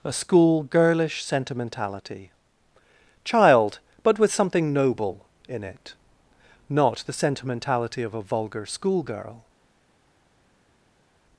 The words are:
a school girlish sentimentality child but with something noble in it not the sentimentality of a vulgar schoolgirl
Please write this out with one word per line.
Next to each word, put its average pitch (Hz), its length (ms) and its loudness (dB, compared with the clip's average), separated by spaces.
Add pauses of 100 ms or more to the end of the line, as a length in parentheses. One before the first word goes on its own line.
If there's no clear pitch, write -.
a 143 100 -6
school 165 520 4
girlish 165 580 0
sentimentality 110 1080 -6 (920)
child 135 580 6 (220)
but 220 160 2
with 214 140 2
something 170 400 0
noble 113 540 -2 (200)
in 120 160 -10
it - 320 -16 (760)
not 139 360 0
the 139 60 -10
sentimentality 127 920 -4
of 110 120 -6
a 113 80 -8
vulgar 107 440 -6
schoolgirl 117 760 -6 (2000)